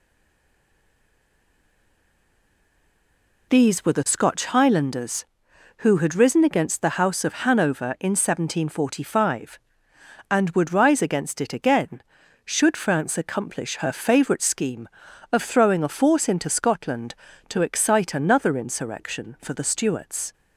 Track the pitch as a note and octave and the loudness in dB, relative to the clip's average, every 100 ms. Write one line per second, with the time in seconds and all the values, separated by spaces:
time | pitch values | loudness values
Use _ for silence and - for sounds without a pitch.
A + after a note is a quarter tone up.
0 | _ _ _ _ _ _ _ _ _ _ | _ _ _ _ _ _ _ _ _ _
1 | _ _ _ _ _ _ _ _ _ _ | _ _ _ _ _ _ _ _ _ _
2 | _ _ _ _ _ _ _ _ _ _ | _ _ _ _ _ _ _ _ _ _
3 | _ _ _ _ _ B3+ A#3 F#3+ E3+ D3 | _ _ _ _ _ 6 6 4 0 0
4 | - - G3+ - - B3 C#4 F#3 C#3 B2+ | -2 0 0 0 -2 2 4 2 0 -4
5 | A#2+ - - _ _ _ - _ A3+ F#3 | -6 -10 -12 _ _ _ -20 _ 2 4
6 | E3 E3+ B3 E4 D#4+ F3+ E3 - E3 - | 2 4 4 6 4 2 -2 -2 -2 0
7 | F#3 F3+ E3 - B3+ A#3+ D3+ C3 B2 C3 | 0 0 -6 -2 0 2 2 0 -6 -4
8 | F#3+ G3 - F3 E3 F3 D#3 - C#3+ - | -2 -2 -2 -2 -2 -2 -4 -4 -6 -6
9 | C#3+ A3 G#3 A#2+ - - _ _ _ _ | -4 0 0 -2 -10 -20 _ _ _ _
10 | - - - G3 F#3+ F#3 E3 F#3 B3+ C#4+ | -20 -20 -4 -2 0 0 0 4 4 4
11 | D#3 C#3+ D3 - C#3+ B2+ B3+ C4+ C#3 - | 0 -2 -4 -8 -8 -2 2 2 0 -12
12 | _ _ _ _ - - D#4 - - E3+ | _ _ _ _ -8 0 0 0 -2 -2
13 | D3+ - D#3+ G3+ F#3 - B2 - C#3 - | -2 -6 -4 -6 -6 -10 -10 -6 -6 -4
14 | - C4 C4+ F#3+ - - C#3+ A#2 A2+ - | 2 4 4 0 -2 -2 -4 -6 -16 -20
15 | - - - A#3 - B3+ G#3+ F#3 D3 - | -20 -20 -2 -2 2 4 4 4 0 2
16 | C#4+ D#4+ - F3+ D#3 - A#3 G3+ - A#2+ | 2 4 0 -2 -2 -2 0 -2 -4 -8
17 | A#2 - - - _ F#3 E3 - - G#3+ | -8 -14 -20 -20 _ -2 -2 -2 2 2
18 | F#3+ D3 D#3 C4 G3 C3+ A#2 - A#2+ G#2+ | 0 -2 2 2 2 -2 -6 -8 -8 -10
19 | - - A2 - - C#3+ C#3+ - A3 C3+ | -10 -12 -12 -16 -12 -8 -6 -2 -2 -2
20 | - - - _ _ | -8 -10 -10 _ _